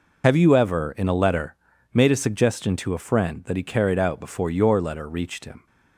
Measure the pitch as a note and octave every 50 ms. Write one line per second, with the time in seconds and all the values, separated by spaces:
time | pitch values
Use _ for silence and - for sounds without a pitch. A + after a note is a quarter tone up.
0 | _ _ _ _ - C3 C3+ D#3+ F3 D#3+ C#3 B2+ A#2+ G2 F2+ E2 D2+ D2+ - -
1 | G2 F#2 F2+ F2+ F#2+ F#2+ F2 D#2+ D2+ C2+ _ _ _ _ _ _ _ _ _ A#2
2 | B2+ C#3 C#3 B2 - A#2 G#2+ - A#2+ A#2 - - - G#2 F#2 - - F#2+ F2+ E2
3 | - - B2 A2+ F#2+ E2+ D#2 - - - - F#2+ F2 - - A#2+ G#2 G2 F#2 F#2
4 | F#2 F2+ D#2 - - - - - F#2 E2 E2 F#2 G#2 A2 G#2+ G2 E2+ D#2+ D#2 D2+
5 | D2+ D2+ D#2+ F2 F2 E2+ - - - - - - _ _ _ _ _ _ _